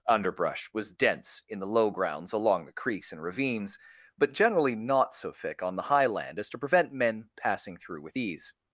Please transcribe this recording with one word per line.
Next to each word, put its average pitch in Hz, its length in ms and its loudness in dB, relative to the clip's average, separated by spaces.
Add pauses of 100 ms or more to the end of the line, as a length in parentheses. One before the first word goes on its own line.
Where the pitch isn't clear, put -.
Underbrush 90 640 0
was 104 180 -6
dense - 560 0
in 104 120 -10
the 95 80 -6
low 110 240 4
grounds 87 420 -4
along 104 320 2
the - 80 -20
creeks - 380 -6
and 80 100 -12
ravines, 104 560 -4 (400)
but 143 160 4
generally 170 420 4
not 123 380 2
so - 180 -4
thick 80 320 -8
on 92 120 -2
the 92 80 -2
high 139 240 4
land 82 320 -4
as 104 100 -6
to - 80 -8
prevent 151 360 2
men 113 440 0
passing 98 400 -2
through 78 240 -12
with 78 160 -8
ease. 98 380 -4 (200)